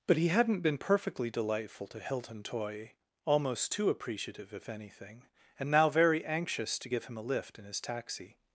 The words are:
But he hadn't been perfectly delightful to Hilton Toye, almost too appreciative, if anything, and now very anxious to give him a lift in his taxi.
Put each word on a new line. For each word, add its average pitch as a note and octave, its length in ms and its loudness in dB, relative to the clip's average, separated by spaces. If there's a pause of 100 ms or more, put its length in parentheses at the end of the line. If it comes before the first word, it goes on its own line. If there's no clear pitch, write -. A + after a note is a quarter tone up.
But E3 100 6
he E3 100 2
hadn't G#3 340 4
been D3+ 160 2
perfectly E3 520 0
delightful G#2+ 580 -2
to A#2 120 -12
Hilton A#2 440 -6
Toye, G#2+ 500 -6 (320)
almost D3 460 2
too G#3 200 2
appreciative, G#2+ 640 -4
if G2 160 -8
anything, G#2+ 540 -12 (360)
and C#3 100 -4
now D#3 200 6
very D#3+ 340 6
anxious D#3 560 -4
to B2 100 -12
give A#2+ 180 0
him A#2 120 -8
a G#2+ 40 -6
lift A#2 380 -4
in G2+ 60 -14
his G2+ 160 -8
taxi. A2+ 580 -8 (160)